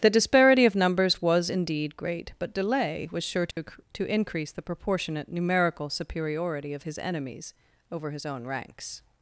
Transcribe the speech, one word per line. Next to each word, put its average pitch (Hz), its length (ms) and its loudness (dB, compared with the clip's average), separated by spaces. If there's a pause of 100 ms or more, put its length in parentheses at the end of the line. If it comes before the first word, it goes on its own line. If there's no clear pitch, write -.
The 220 80 6
disparity 262 560 8
of 214 80 4
numbers 185 480 2
was 175 300 2
indeed 151 480 -2
great, 170 420 -6
but - 140 -6
delay 190 580 -2
was 170 140 -6
sure 180 220 0
to - 180 -10 (280)
to 190 120 -4
increase 202 480 -2
the - 80 -12
proportionate 165 720 -4
numerical 175 580 0
superiority 156 840 -4
of 143 100 -10
his 156 160 -8
enemies 156 560 -6 (340)
over 151 220 -6
his 147 140 -8
own 131 200 -6
ranks. - 560 -10 (200)